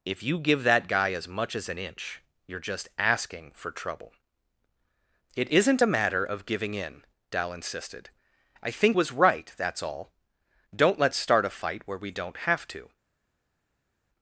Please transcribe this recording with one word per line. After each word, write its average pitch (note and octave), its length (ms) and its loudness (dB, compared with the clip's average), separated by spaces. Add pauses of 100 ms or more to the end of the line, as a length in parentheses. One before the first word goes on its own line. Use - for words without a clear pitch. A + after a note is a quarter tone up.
"If F#2+ 200 -6
you D3+ 160 0
give D3 240 4
that A#2 240 4
guy G2 260 2
as E2+ 140 -6
much G#2 280 -4
as G2+ 140 -4
an F2 80 -6
inch, - 440 -10 (260)
you're F2+ 120 -8
just F#2+ 380 -8
asking F#2+ 540 0
for - 200 -8
trouble." - 420 -8 (1200)
"It B2 140 -2
isn't B3 340 2
a A#3+ 40 6
matter G#2 380 0
of G2+ 220 -6
giving G#2 280 -4
in," D2+ 300 -8 (260)
Dal F2 240 -4
insisted. - 560 -12 (540)
"I A#2 80 -4
think G#3+ 260 4
was F3+ 200 2
right, B2 460 4
that's F2+ 240 -4
all. D#2 320 -8 (600)
Don't D3+ 240 4
let's C#3 180 2
start A2+ 280 4
a G2 40 -2
fight F2+ 380 -6
where G2 100 -6
we G2 140 -8
don't F2+ 260 -6
have - 320 -2
to." C2 220 -14 (1300)